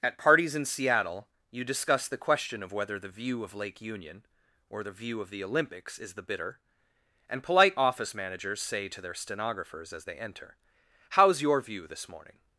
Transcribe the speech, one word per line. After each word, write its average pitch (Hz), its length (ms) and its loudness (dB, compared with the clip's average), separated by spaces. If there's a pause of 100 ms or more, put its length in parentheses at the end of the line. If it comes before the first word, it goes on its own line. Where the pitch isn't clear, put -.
At 123 140 -2
parties 156 380 8
in 147 100 -2
Seattle, 110 640 0 (220)
you 123 120 -8
discuss 131 440 0
the 131 100 -6
question 123 460 0
of 92 80 -10
whether 101 260 -2
the 98 120 -10
View 117 340 -4
of 95 100 -10
Lake 101 280 -8
Union 101 440 -10 (420)
or 107 160 -8
the 101 80 -6
View 110 300 -6
of 92 80 -8
the 98 140 -6
Olympics 113 560 -4
is 104 160 -12
the 101 80 -10
bitter, 92 400 -6 (680)
and 131 160 -6
polite 185 320 8
office 127 380 2
managers 98 480 -6
say 101 260 -4
to 95 140 -12
their 87 120 -8
stenographers 98 760 -6
as 80 140 -12
they 87 100 -8
enter, - 400 -12 (560)
"How's 190 300 8
your 147 180 4
View 104 260 -8
this 78 220 -12
morning?" - 320 -18 (180)